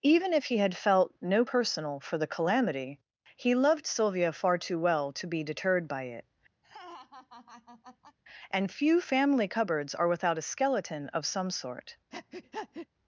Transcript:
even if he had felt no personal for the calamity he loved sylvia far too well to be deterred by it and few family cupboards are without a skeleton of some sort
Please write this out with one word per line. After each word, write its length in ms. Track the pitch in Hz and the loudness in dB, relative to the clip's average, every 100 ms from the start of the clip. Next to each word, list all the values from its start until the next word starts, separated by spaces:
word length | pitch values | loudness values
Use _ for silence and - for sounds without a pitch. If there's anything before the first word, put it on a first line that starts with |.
even 300 | 285 339 370 | 6 4 4
if 120 | 311 | 0
he 120 | - 233 | 2 2
had 180 | 202 | 2
felt 380 | 180 214 190 175 _ | 2 4 6 4 _
no 240 | 175 202 | 0 2
personal 560 | 240 247 226 - 151 139 | 2 0 0 -4 -6 -8
for 200 | - 160 | -6 -2
the 80 | 151 | -2
calamity 720 | - 170 240 214 135 131 143 _ _ _ | 0 2 2 0 -2 -8 -12 _ _ _
he 220 | _ 247 247 | _ 0 4
loved 280 | 277 311 | 4 2
sylvia 460 | - - 214 185 170 | -2 0 0 2 0
far 260 | - 185 175 | 2 0 0
too 220 | - 170 | -2 0
well 320 | 175 156 143 | 2 0 -2
to 120 | - 175 | -6 -6
be 160 | 170 | -4
deterred 460 | 156 147 190 185 160 | -4 -4 0 0 0
by 140 | 135 | -8
it 220 | 127 117 _ _ _ _ _ - 359 320 254 269 254 240 240 233 233 240 254 254 285 _ - - - | -8 -12 _ _ _ _ _ -20 -18 -18 -20 -20 -20 -20 -20 -20 -20 -20 -20 -20 -20 _ -20 -20 -4
and 220 | 190 196 | -2 -2
few 280 | - 294 339 | 0 2 4
family 480 | - 262 285 269 196 | 2 2 4 4 2
cupboards 460 | 226 208 156 143 | 0 0 0 -2
are 140 | - 175 | 0 0
without 320 | 175 175 160 | 2 0 0
a 100 | 151 | -6
skeleton 600 | - 269 240 - 151 143 | -2 0 0 -4 -8 -6
of 180 | 165 147 | -4 -4
some 240 | 196 185 | -4 -4
sort 440 | - 127 123 - - _ 330 - 359 _ 427 392 320 - _ | -6 -8 -12 -16 -20 _ -16 -14 -18 _ -12 -10 -14 -16 _